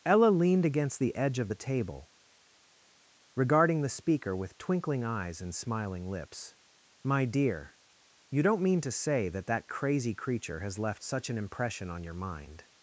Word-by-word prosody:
Ella 215 +5 +9
leaned 180 -1 +5
against 145 -4 0
the 130 -3 +1
edge 130 -1 +1
of 110 -3 -3
the 110 - -3
table, 120 - -4 1.3
regarding 155 +5 +5
the 140 - 0
speaker 135 - 0
with 95 0 -7
twinkling 170 -9 -1
eyes 90 -8 -4
and 90 -2 -7
smiling 95 -6 -4
lips. 95 -6 -9 0.5
"My 135 0 +3
dear, 115 - 0 0.5
you 140 - +2
don't 200 +2 +4
mean 185 -2 +4
to 135 -3 -4
say 125 -6 +1
that 95 +1 -7
that 115 -1 -1
crazy 140 -6 0
creature 110 -9 -4
has 100 0 -6
left 105 -1 -3
such 130 -1 -3
an 120 - -3
impression 100 -2 -4
on 85 0 -8
your 85 0 -11
mind?" 80 -4 -10
120 Hz, 170 wpm, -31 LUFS, 95-145 Hz, 1.3 s, Ella